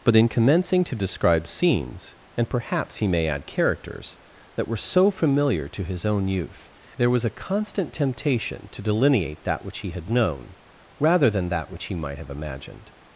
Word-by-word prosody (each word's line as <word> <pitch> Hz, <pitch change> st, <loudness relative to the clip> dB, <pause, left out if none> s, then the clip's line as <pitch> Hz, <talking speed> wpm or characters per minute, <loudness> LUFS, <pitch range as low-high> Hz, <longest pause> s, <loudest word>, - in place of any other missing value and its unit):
But 120 Hz, -, +5 dB
in 115 Hz, +1 st, +7 dB
commencing 170 Hz, +11 st, +4 dB
to 135 Hz, -, -5 dB
describe 85 Hz, -5 st, +2 dB
scenes, 70 Hz, -6 st, +1 dB, 0.2 s
and 120 Hz, -1 st, 0 dB
perhaps 120 Hz, -1 st, -2 dB
he 105 Hz, -, 0 dB
may 85 Hz, -3 st, +1 dB
add 70 Hz, -2 st, -3 dB
characters, -, -, -2 dB, 0.4 s
that -, -, -2 dB
were 115 Hz, -, -3 dB
so 185 Hz, -, +5 dB
familiar 140 Hz, -, +1 dB
to 100 Hz, -, -6 dB
his 90 Hz, +1 st, -4 dB
own 105 Hz, -2 st, +1 dB
youth, 95 Hz, -3 st, -5 dB, 0.3 s
there 120 Hz, -, +3 dB
was 125 Hz, -1 st, +2 dB
a 115 Hz, -, +1 dB
constant 200 Hz, -, -3 dB
temptation 135 Hz, -4 st, -2 dB
to -, -, -9 dB
delineate 110 Hz, -, +2 dB
that -, -, -2 dB
which -, -, -8 dB
he -, -, -6 dB
had 85 Hz, +2 st, -9 dB
known, 105 Hz, -, 0 dB, 0.4 s
rather 165 Hz, -1 st, +5 dB
than 95 Hz, -4 st, -2 dB
that 85 Hz, -3 st, -3 dB
which -, -, -7 dB
he -, -, -5 dB
might 70 Hz, -4 st, -6 dB
have 70 Hz, -, -11 dB
imagined. 70 Hz, -1 st, -10 dB
110 Hz, 185 wpm, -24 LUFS, 85-135 Hz, 0.4 s, in